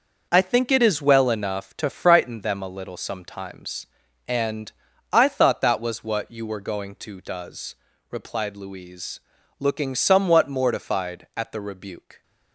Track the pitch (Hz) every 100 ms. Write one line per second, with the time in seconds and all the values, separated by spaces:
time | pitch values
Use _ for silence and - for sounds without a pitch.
0 | _ _ _ 180 185 240 254 262 233 151
1 | 143 135 127 110 101 95 - - 143 -
2 | 175 170 127 117 107 98 95 92 95 90
3 | - 95 90 - 92 82 - - - _
4 | _ _ - 123 113 110 107 _ _ _
5 | _ 208 277 - 147 - 123 110 117 113
6 | 110 104 - 113 110 107 101 104 98 101
7 | - 95 95 92 90 98 - - _ _
8 | _ 120 - 117 107 101 98 95 90 90
9 | - - _ _ _ _ 139 139 135 127
10 | - 190 190 165 143 135 127 110 - 98
11 | 90 90 - - 113 110 101 95 98 87
12 | _ - _ _ _